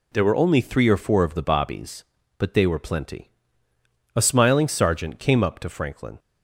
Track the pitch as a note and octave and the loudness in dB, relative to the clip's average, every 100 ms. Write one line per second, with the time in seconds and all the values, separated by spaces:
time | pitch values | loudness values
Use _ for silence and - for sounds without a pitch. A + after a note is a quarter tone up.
0 | _ G#2 G2+ A2 F3 C#3+ - C3+ A#2+ G2 | _ 0 2 2 2 2 2 2 2 2
1 | - G#2 E2+ E2 D2+ D2+ C#2 G#1 - - | 2 2 2 -2 -2 -2 -2 -8 -12 -18
2 | _ _ _ _ G2 G#2+ F#2 D#2+ - E2 | _ _ _ _ -2 0 0 -2 -6 -8
3 | C#2 - - _ _ _ _ _ _ _ | -8 -16 -18 _ _ _ _ _ _ _
4 | _ A#2 - B2 A#2+ C#3+ D3+ - E2+ E2 | _ -2 0 4 4 2 0 0 0 0
5 | E2 - - B2+ F2+ - F2+ - D2+ - | -8 -6 0 2 0 -4 -14 -8 -10 -10
6 | A1+ G#1+ _ _ | -16 -16 _ _